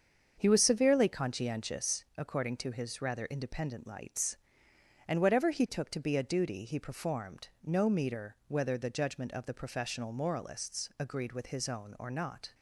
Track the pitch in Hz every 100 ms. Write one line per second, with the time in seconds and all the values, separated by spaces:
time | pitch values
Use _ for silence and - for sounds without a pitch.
0 | _ _ _ - 202 214 - 220 262 277
1 | 208 - 127 - 120 113 - - - -
2 | - - 151 143 120 123 135 117 120 -
3 | 131 120 113 139 127 - 151 117 - 98
4 | - - - - _ _ _ _ _ _
5 | - 170 190 233 330 294 - - 151 160
6 | 147 143 127 180 180 95 113 147 - -
7 | 170 135 98 98 - _ 156 180 214 196
8 | 135 117 104 - _ 143 131 127 123 120
9 | 143 - 123 - 123 120 131 131 120 -
10 | 113 120 160 143 - - - - - -
11 | 143 139 120 123 - 135 127 113 104 104
12 | 123 135 160 113 - _